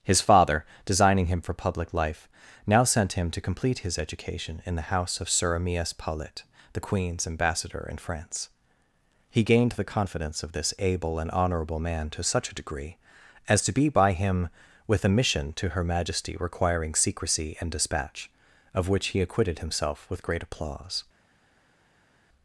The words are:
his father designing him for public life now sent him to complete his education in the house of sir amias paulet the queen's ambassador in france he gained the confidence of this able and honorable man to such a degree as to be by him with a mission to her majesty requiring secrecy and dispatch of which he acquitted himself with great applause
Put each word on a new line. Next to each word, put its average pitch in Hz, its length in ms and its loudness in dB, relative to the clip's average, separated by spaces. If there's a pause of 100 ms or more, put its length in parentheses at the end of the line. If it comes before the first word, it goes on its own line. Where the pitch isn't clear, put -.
his - 180 4
father 80 440 6 (200)
designing 95 420 4
him 87 140 0
for 90 120 -8
public 85 400 -4
life 78 340 -2 (380)
now 107 180 8
sent 107 300 2
him 85 180 0
to 92 100 -6
complete - 380 -2
his 85 200 -4
education 82 680 -8
in 87 100 -4
the 82 140 -6
house 92 320 -2
of 92 80 -8
sir 87 260 0
amias 87 380 -2
paulet - 500 -8 (300)
the - 60 -6
queen's 90 480 -4
ambassador 82 640 -4
in 78 80 -10
france - 520 -10 (800)
he 117 140 2
gained 117 300 4
the 104 100 -4
confidence 82 600 -4
of 78 80 -10
this 78 280 -4
able 85 400 0
and 80 120 -4
honorable 82 480 0
man 80 320 -2
to - 120 -8
such - 260 0
a - 60 -14
degree 76 420 -10 (500)
as 107 160 6
to - 80 0
be 139 180 4
by 98 240 6
him 90 360 0 (380)
with 107 180 2
a 101 40 6
mission 80 440 2
to - 160 -4
her 87 140 -2
majesty 85 560 -2
requiring 85 560 -2
secrecy 85 680 -2
and 85 100 -4
dispatch - 600 -4 (420)
of 92 160 0
which 98 180 0
he 98 140 0
acquitted 90 380 0
himself 76 500 -6
with 90 140 -8
great 85 200 -4
applause - 600 -10 (1400)